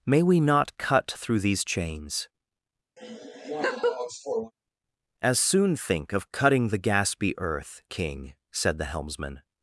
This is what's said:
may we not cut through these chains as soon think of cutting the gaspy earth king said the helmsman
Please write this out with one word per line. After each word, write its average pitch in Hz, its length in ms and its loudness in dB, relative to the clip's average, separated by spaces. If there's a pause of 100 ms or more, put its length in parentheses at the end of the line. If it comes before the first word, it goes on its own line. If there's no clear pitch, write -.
may 143 200 4
we 180 160 6
not 147 400 4
cut - 360 2
through 113 260 0
these 98 220 2
chains 78 640 -4 (3000)
as 123 160 2
soon 190 380 2
think 82 380 -2
of - 180 -4
cutting 135 380 4
the 101 100 0
gaspy 101 580 0
earth 80 520 -6
king 69 460 -6 (160)
said 80 260 0
the 78 100 -4
helmsman 73 540 -8 (200)